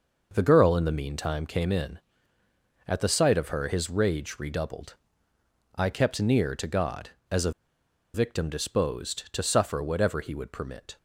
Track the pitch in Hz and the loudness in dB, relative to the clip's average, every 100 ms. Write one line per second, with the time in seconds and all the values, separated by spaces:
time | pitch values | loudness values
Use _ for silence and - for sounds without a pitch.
0 | _ _ _ - 92 160 92 85 80 76 | _ _ _ 0 6 8 8 6 2 0
1 | 69 73 82 78 82 92 87 95 73 80 | -4 -6 -4 -4 -4 -2 0 0 -2 -10
2 | _ _ _ _ _ _ _ _ - 92 | _ _ _ _ _ _ _ _ -6 -2
3 | 101 - 156 90 76 73 71 92 82 90 | 0 4 4 4 0 -4 -2 -2 -2 0
4 | 107 78 73 - 73 78 78 - - - | 2 0 -6 -10 -6 -4 -6 -8 -14 -20
5 | _ _ _ _ _ _ _ - 95 - | _ _ _ _ _ _ _ -2 -2 2
6 | 131 - 104 131 73 71 85 95 78 - | 0 2 2 4 2 -2 -2 0 -2 -4
7 | - _ _ 92 85 - _ _ _ _ | -14 _ _ 0 0 -2 _ _ _ _
8 | _ 110 117 - 80 73 - 107 78 62 | _ -4 -2 0 -2 -4 -2 0 0 -2
9 | - - - - - 120 - 73 73 85 | -8 -10 -8 -6 0 2 2 -4 -2 0
10 | 104 78 - 73 65 - 69 60 - - | 0 0 -6 -8 -10 -10 -10 -12 -16 -20